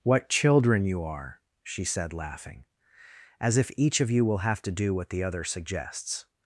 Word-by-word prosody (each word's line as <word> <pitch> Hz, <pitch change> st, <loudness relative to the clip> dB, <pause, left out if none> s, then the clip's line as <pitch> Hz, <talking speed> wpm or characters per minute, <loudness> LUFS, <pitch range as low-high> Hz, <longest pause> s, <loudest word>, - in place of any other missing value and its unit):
"What 130 Hz, +1 st, +3 dB
children 130 Hz, -8 st, +5 dB
you 95 Hz, -3 st, -2 dB
are!" 75 Hz, -5 st, -10 dB, 0.2 s
she -, -, -7 dB
said 85 Hz, 0 st, -3 dB
laughing. 75 Hz, -6 st, -11 dB, 0.7 s
"As 115 Hz, +2 st, +2 dB
if 130 Hz, -5 st, +2 dB
each 145 Hz, +1 st, +3 dB
of 135 Hz, -, +1 dB
you 120 Hz, 0 st, +3 dB
will 105 Hz, -2 st, +1 dB
have 110 Hz, +1 st, -1 dB
to 100 Hz, -, -4 dB
do 100 Hz, +2 st, -1 dB
what 90 Hz, -1 st, -5 dB
the 90 Hz, 0 st, -4 dB
other 90 Hz, -2 st, -4 dB
suggests." 85 Hz, -1 st, -6 dB
100 Hz, 185 wpm, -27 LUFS, 85-120 Hz, 0.7 s, children